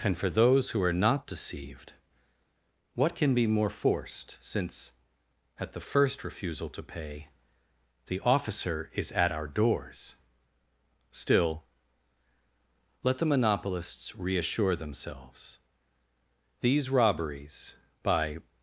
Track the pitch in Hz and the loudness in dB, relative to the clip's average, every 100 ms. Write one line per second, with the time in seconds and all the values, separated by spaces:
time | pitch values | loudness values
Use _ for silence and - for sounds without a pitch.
0 | 107 90 95 87 120 135 123 107 90 87 | 0 0 0 4 6 4 2 0 2 4
1 | 107 139 - 90 - 73 69 67 - - | 4 2 -4 -8 -8 -8 -10 -14 -20 -20
2 | _ _ _ _ _ _ _ _ _ - | _ _ _ _ _ _ _ _ _ 0
3 | 156 - 143 123 113 107 107 - 135 85 | 0 2 2 4 4 2 2 2 2 2
4 | 69 - - - - 107 90 - - _ | -4 -14 -14 -14 -4 -2 -2 -6 -10 _
5 | _ _ _ _ _ - 92 - - 143 | _ _ _ _ _ -8 -8 -8 0 2
6 | 139 - 90 - 90 78 80 - 76 - | 2 0 -10 -6 -6 -4 -6 -8 -10 -10
7 | 76 73 73 _ _ _ _ _ _ _ | -8 -10 -14 _ _ _ _ _ _ _
8 | - 92 120 139 - - 90 80 80 - | -6 0 4 4 2 -4 -2 -2 -4 -6
9 | 85 - 87 78 78 87 117 85 - - | -2 2 2 0 -4 2 2 2 -4 -12
10 | - - _ _ _ _ _ _ _ _ | -14 -16 _ _ _ _ _ _ _ _
11 | _ - - 107 85 78 _ _ _ _ | _ -10 2 4 4 -2 _ _ _ _
12 | _ _ _ _ _ _ _ _ _ _ | _ _ _ _ _ _ _ _ _ _
13 | 127 131 160 139 113 98 98 90 85 - | -2 2 2 4 4 2 0 -4 -4 -10
14 | - - 90 92 82 - 98 87 78 71 | -12 -4 0 0 0 2 2 2 -4 -8
15 | - 71 65 - - - _ _ _ _ | -10 -12 -16 -18 -18 -20 _ _ _ _
16 | _ _ _ _ _ _ 123 143 127 131 | _ _ _ _ _ _ 2 2 2 4
17 | 113 80 78 71 73 - - - _ _ | 4 4 -2 -6 -12 -12 -14 -18 _ _
18 | 101 82 78 80 _ _ | 0 0 0 -6 _ _